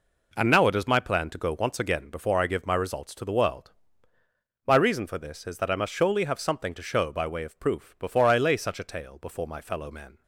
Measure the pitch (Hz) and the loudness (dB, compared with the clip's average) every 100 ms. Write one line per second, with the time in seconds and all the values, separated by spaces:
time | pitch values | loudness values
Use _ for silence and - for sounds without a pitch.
0 | _ _ _ - 113 170 135 101 101 127 | _ _ _ 0 4 6 6 4 2 0
1 | - 92 78 - 87 76 120 - 107 80 | 2 0 0 -4 -4 0 -2 -2 -2 -2
2 | 69 87 113 92 90 92 92 90 92 71 | -4 -6 0 2 2 0 0 0 0 -6
3 | 71 - 98 107 101 65 - _ _ _ | -10 -10 -2 2 2 0 -18 _ _ _
4 | _ _ _ _ _ _ - 135 220 160 | _ _ _ _ _ _ 2 4 4 0
5 | 101 92 73 76 - 87 92 95 104 - | -4 -8 -10 -12 -12 -6 -2 0 -2 2
6 | 180 208 156 135 - 151 - 85 - 120 | 2 2 -2 -2 -2 -4 -6 -8 -2 0
7 | 80 82 80 82 78 _ 143 87 - _ | 0 -2 -4 -4 -8 _ -2 -2 -6 _
8 | 92 123 120 120 151 139 - - 92 90 | -2 4 6 4 2 0 -2 -6 -10 -10
9 | 67 69 - - 80 76 - 82 73 76 | -12 -14 -12 -8 -6 -8 -6 -8 -6 -12
10 | 71 - | -18 -20